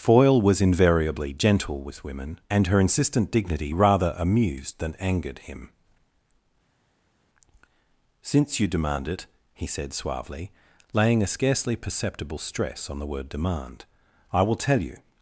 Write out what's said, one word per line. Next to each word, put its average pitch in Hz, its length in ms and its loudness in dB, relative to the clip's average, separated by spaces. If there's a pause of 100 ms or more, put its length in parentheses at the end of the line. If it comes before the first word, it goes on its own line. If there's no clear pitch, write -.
Foyle 127 400 6
was 98 200 4
invariably 82 680 4
gentle 78 520 0
with 69 200 -14
women, 69 360 -10 (100)
and 101 160 2
her 98 140 4
insistent 98 500 2
dignity 80 460 -2
rather 92 440 4
amused 85 600 0
than 80 160 -6
angered 87 440 -4
him. 64 340 -16 (2500)
"Since 143 400 0
you 101 80 2
demand 73 400 -2
it," 90 180 -8 (280)
he - 120 -8
said 71 280 -8
suavely, 71 580 -8 (400)
laying 113 300 4
a 98 40 2
scarcely 131 480 -2
perceptible 82 640 -6
stress - 520 -6
on 71 80 -8
the 73 80 -6
word 69 240 -8
demand, 73 560 -4 (440)
"I 92 120 2
will 110 140 2
tell 135 260 0
you. 62 160 -8 (240)